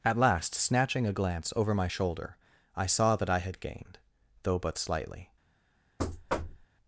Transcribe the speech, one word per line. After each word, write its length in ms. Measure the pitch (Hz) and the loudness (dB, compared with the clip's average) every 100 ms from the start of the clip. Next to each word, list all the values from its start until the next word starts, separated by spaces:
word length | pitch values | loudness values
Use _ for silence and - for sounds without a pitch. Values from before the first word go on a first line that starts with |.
"At 140 | 117 113 | 2 4
last, 380 | 127 87 - | 4 4 -2
snatching 500 | - - 123 131 131 | -4 0 2 2 0
a 80 | 113 | 0
glance 400 | 98 95 85 - | 2 0 0 -2
over 200 | - 107 | 0 2
my 120 | 101 90 | 2 0
shoulder, 520 | - 92 80 - - _ _ _ | 0 -2 -2 -8 -14 _ _ _
I 120 | - 92 | -4 -2
saw 300 | - 113 107 | 2 4 4
that 120 | 92 | 2
I 100 | 90 | 0
had 220 | 92 90 | -2 -8
gained, 380 | - - - - _ _ _ _ | -10 -10 -16 -20 _ _ _ _
though 140 | 98 90 | -2 0
but 200 | 82 - | -2 -4
slightly. 520 | - 80 - - - _ _ _ _ _ _ _ - - - - - - - _ | -2 -2 -4 -12 -18 _ _ _ _ _ _ _ -6 -6 -4 -4 -4 -12 -20 _